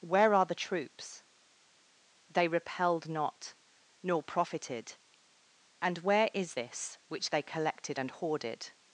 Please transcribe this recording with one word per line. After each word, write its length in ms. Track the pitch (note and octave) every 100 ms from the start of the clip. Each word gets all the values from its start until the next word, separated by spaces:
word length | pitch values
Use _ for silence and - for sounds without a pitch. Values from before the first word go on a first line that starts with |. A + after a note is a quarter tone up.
Where 320 | E3+ F#3+ A3
are 120 | G3+
the 100 | F3+
troops? 680 | E3+ - F3+ C3 - - - _ _ _ _ _ _ _ _ _ _ _
They 200 | F3+ E3+
repelled 600 | E3 - - F3 E3 D#3+
not, 460 | D#3+ D3 - - - _ _ _ _
nor 220 | F3+ E3+
profited. 720 | - - F3 D#3+ - A#2+ - - _ _ _ _ _ _ _ _
And 200 | F3+ F3
where 300 | F3+ G#3 A3
is 220 | G3 F3
this 480 | - A#2 - - - _
which 220 | D#3+ -
they 100 | D#3
collected 580 | - D#3+ D#3 - - C#3+
and 140 | C3
hoarded? 600 | - E3+ D3+ A2+ A2+ - - _